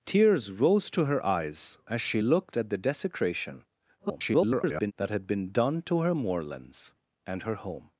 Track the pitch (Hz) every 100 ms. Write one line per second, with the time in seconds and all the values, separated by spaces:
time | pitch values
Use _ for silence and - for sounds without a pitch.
0 | - 196 220 175 101 98 143 202 - -
1 | 143 143 98 90 78 78 - - - 117
2 | - 110 110 170 - 120 107 98 127 151
3 | 190 - 90 85 - 67 _ _ _ _
4 | - - - 123 202 131 170 - 104 -
5 | 98 104 95 101 95 110 123 165 - 170
6 | 170 165 107 90 76 69 62 - - _
7 | _ _ - 92 113 104 98 76 76